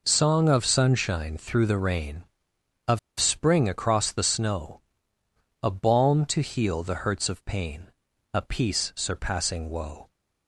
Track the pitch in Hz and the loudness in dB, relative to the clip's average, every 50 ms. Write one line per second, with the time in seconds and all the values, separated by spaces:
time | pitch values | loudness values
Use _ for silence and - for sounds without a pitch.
0 | _ - - - 156 151 156 160 160 156 143 123 - - - 139 131 127 131 117 | _ 0 2 2 4 4 4 4 4 4 4 4 2 2 2 4 4 4 4 2
1 | - - 92 82 78 78 78 - - - - 120 113 104 107 98 95 95 90 85 | 0 -2 -2 -4 -4 -6 -8 -10 -8 -2 2 2 2 2 2 0 0 0 0 -2
2 | 78 73 73 82 - _ _ _ _ _ _ _ _ _ _ _ _ - 117 107 | -4 -6 -10 -12 -14 _ _ _ _ _ _ _ _ _ _ _ _ 0 0 0
3 | _ _ _ - - - - - - 156 175 170 123 98 90 - - 117 110 107 | _ _ _ -2 -2 -2 -2 0 2 4 4 4 2 0 -2 -2 0 2 2 2
4 | 101 - - - 98 - - - 113 107 104 85 73 - - - _ _ _ _ | 0 -2 -4 -2 -2 0 0 0 0 -2 -2 -4 -6 -10 -18 -20 _ _ _ _
5 | _ _ _ _ _ _ _ _ _ _ _ _ - 110 95 92 - 110 117 120 | _ _ _ _ _ _ _ _ _ _ _ _ -4 -4 -4 0 2 4 4 4
6 | 131 143 147 151 147 - - 156 139 - - 127 117 98 82 80 87 90 90 - | 4 4 4 2 0 0 -2 -2 -2 -2 -2 -2 0 0 0 -2 -2 -4 -6 -2
7 | - 104 101 - - - 95 - _ - - 98 87 80 73 78 87 - _ _ | -2 -4 -2 -2 -4 -6 -6 -6 _ -6 -4 -4 -4 -6 -8 -12 -16 -20 _ _
8 | _ _ _ _ _ _ - 101 - _ - - 131 104 85 - - - _ - | _ _ _ _ _ _ -4 -4 -4 _ -2 -2 0 0 0 -2 -4 -4 _ -8
9 | - - 92 - - - 95 85 - - 92 82 80 80 80 82 78 78 76 - | -6 -6 -6 -6 -4 -4 -4 -2 -2 -4 -4 -6 -6 -6 -6 -6 -8 -8 -12 -16
10 | - _ _ _ _ _ _ _ _ | -20 _ _ _ _ _ _ _ _